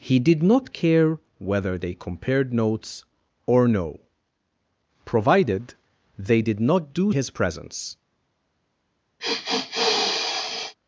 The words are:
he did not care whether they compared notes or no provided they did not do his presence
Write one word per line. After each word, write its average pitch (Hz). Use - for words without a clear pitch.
he 131
did 151
not 233
care 160
whether 95
they 90
compared 131
notes 110
or 123
no 87
provided 120
they 113
did 110
not 147
do 190
his 139
presence -